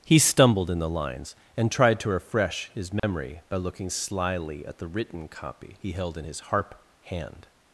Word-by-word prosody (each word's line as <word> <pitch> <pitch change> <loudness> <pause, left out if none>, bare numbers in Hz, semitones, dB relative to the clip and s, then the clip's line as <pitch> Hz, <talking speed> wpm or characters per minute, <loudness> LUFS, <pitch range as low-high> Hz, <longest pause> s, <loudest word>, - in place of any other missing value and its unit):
He 160 - +8
stumbled 120 - +7
in 85 - -2
the 80 -1 -2
lines 75 -6 -6 0.2
and 115 -1 +1
tried 115 -4 +6
to 115 - -3
refresh 90 -2 -1
his 90 -1 -8
memory 100 -5 -4
by 95 - -3
looking 90 +1 -6
slyly 90 -6 -3
at - - -14
the 85 - -8
written 85 -4 -7
copy - - -14
he 95 - -7
held 85 -2 -6
in 80 - -9
his 75 -1 -9
harp - - -1 0.3
hand. - - -11
90 Hz, 185 wpm, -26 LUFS, 85-105 Hz, 0.3 s, He